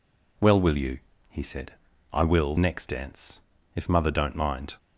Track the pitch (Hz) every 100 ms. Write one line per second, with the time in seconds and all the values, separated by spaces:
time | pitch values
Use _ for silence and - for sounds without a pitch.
0 | _ _ _ _ 104 101 90 73 67 65
1 | _ _ _ - 71 69 64 - _ _
2 | _ 80 82 85 71 78 90 80 - 64
3 | 67 - - - _ _ _ - - 85
4 | 78 76 73 76 76 67 71 - _